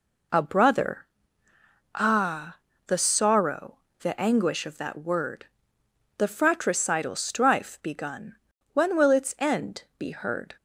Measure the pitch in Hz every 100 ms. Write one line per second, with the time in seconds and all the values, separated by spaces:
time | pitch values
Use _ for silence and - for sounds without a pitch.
0 | _ _ _ 165 151 190 254 - - -
1 | _ _ _ _ _ _ _ _ _ -
2 | 220 220 185 160 156 - _ _ - 175
3 | - - 214 220 165 - - _ _ _
4 | 170 - 208 233 175 147 156 147 147 -
5 | 160 175 147 110 - _ _ _ _ _
6 | _ - 208 - 302 - - 180 - 160
7 | 147 98 - - 269 185 - - 160 147
8 | 147 135 - - _ _ _ - 349 330
9 | 285 269 269 - 294 202 - - _ _
10 | - - - - - -